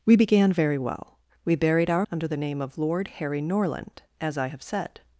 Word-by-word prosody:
"We 230 Hz, -, +10 dB
began 210 Hz, -3 st, +6 dB
very 155 Hz, -5 st, +2 dB
well. 125 Hz, -3 st, -7 dB, 0.3 s
We 170 Hz, -, +3 dB
buried 165 Hz, +1 st, +3 dB
our 170 Hz, +3 st, +2 dB
under 160 Hz, -1 st, -3 dB
the 155 Hz, -, -3 dB
name 145 Hz, -1 st, -4 dB
of 135 Hz, +1 st, -8 dB
Lord 170 Hz, +5 st, -1 dB
Harry 145 Hz, -2 st, -5 dB
Norland, 185 Hz, +2 st, -3 dB, 0.2 s
as 155 Hz, -2 st, -4 dB
I 130 Hz, -1 st, -1 dB
have 135 Hz, 0 st, -11 dB
said. -, -, -6 dB
160 Hz, 210 wpm, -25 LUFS, 145-180 Hz, 0.3 s, We